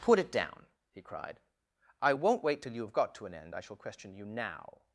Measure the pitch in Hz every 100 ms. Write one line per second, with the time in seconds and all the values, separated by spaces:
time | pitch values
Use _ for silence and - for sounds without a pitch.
0 | - 214 180 117 85 - - _ _ 98
1 | - 78 73 - _ _ _ _ _ _
2 | 143 139 185 233 156 147 131 117 107 147
3 | 113 - 98 85 80 90 - 104 92 -
4 | 101 95 101 113 110 82 - - _